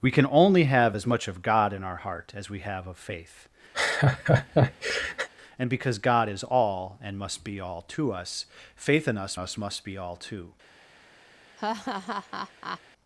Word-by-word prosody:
We 130 - +4
can 140 +2 +6
only 175 +4 +8
have 120 -6 +5
as 105 - -5
much 120 -2 +1
of 90 -2 -9
God 110 -1 +4
in 95 -1 -9
our 90 -1 -7
heart - - -9
as 100 -1 -11
we 100 -1 -9
have 95 -2 -8
of 90 -2 -14
faith. 85 -1 -13 2.1
And 125 -1 -3
because 130 -3 -1
God 115 +1 +4
is 100 -2 -6
All, 100 -6 0
and 100 -1 -9
must 100 0 -7
be 100 -2 -9
All 90 -2 -10
to 150 -7 -2
us, 90 -2 -6 0.3
faith 150 +2 +2
in 125 -5 +1
us 95 -1 -6
us 90 +1 -7
must 100 -1 -6
be 100 -1 -10
all 90 -2 -9
too. 90 -2 -12
100 Hz, 160 wpm, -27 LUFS, 95-120 Hz, 2.1 s, only